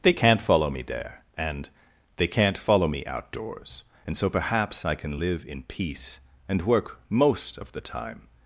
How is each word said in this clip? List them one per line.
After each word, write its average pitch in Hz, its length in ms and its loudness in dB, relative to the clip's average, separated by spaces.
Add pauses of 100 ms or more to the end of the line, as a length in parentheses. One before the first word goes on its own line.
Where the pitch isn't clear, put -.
They 180 100 6
can't 113 280 4
follow 78 300 4
me 67 100 -6
there 60 380 -8 (180)
and 73 320 -6 (480)
they 87 100 2
can't 101 300 2
follow 95 300 4
me 69 180 -2
outdoors, - 800 -10 (220)
and - 120 -4
so 98 120 2
perhaps 101 560 0
I 78 100 0
can 73 260 -6
live 85 280 0
in 69 160 -10
peace - 580 -8 (280)
and 95 140 0
work 107 380 0 (100)
most 127 480 2
of - 140 -14
the - 80 -8
time." 113 460 -10 (180)